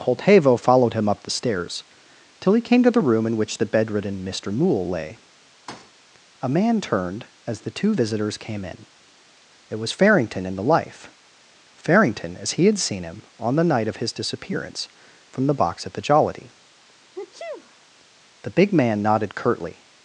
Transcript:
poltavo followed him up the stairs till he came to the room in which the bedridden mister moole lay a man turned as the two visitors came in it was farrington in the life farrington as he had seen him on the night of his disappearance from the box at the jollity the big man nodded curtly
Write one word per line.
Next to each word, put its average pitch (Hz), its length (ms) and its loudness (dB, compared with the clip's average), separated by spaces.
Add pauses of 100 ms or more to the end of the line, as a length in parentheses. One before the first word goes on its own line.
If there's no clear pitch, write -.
poltavo 135 580 4
followed 123 360 4
him 107 120 0
up 101 160 -2
the - 140 -8
stairs 95 460 -4 (560)
till 190 140 2
he 233 80 4
came 240 200 4
to 240 80 6
the 233 160 2
room 113 220 2
in 113 100 0
which 107 220 -4
the 110 80 0
bedridden 104 560 -2
mister 95 280 -8
moole 113 380 0
lay 80 300 -6 (1200)
a 127 80 -4
man 208 320 0
turned 95 440 -4 (200)
as 113 160 -8
the 117 80 -8
two 214 240 -2
visitors 107 460 -2
came 104 260 -10
in - 220 -14 (840)
it 110 60 -8
was 110 160 -6
farrington 139 540 2
in 92 100 -6
the 95 80 -4
life - 460 0 (680)
farrington 120 640 2
as 101 140 -8
he 160 140 2
had 208 120 2
seen 95 260 -6
him 87 200 -14 (140)
on 120 180 -2
the 165 80 2
night 120 260 0
of - 80 -10
his 117 160 -6
disappearance - 760 -10 (440)
from 135 160 -2
the 147 60 2
box 90 300 -2
at 92 100 -12
the 104 80 -8
jollity 123 500 0 (1900)
the 104 80 -10
big 202 200 2
man 120 300 2
nodded 107 340 0
curtly - 480 -4 (220)